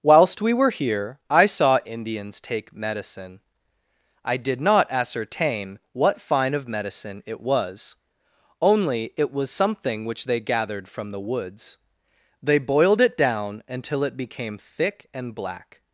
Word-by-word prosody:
Whilst 160 +7 +8
we 225 +2 +3
were 265 +2 +4
here 115 - -3
I 160 +5 +8
saw 135 -10 +6
Indians 110 -3 -7
take 110 - -6
medicine. 100 -3 -6 0.9
I 120 - 0
did 130 0 -3
not 205 +7 +4
ascertain 120 - -2
what - - +2
fine 130 0 +1
of 145 -3 -3
medicine 105 -2 -5
it 110 - -9
was, 115 -7 -2 0.7
only 165 - +2
it 150 - 0
was 140 -1 -2
something 195 - 0
which 115 0 -3
they 120 -1 0
gathered 105 -3 -2
from 105 0 -10
the 100 - -8
woods. 105 -2 -6 0.6
They 150 +1 +4
boiled 150 - +4
it 250 - +4
down 105 -3 0
until 135 +3 -3
it 140 - -3
became 120 -4 -8
thick 200 - -4
and 125 -4 -9
black. - - -10
125 Hz, 145 wpm, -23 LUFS, 105-145 Hz, 0.9 s, Whilst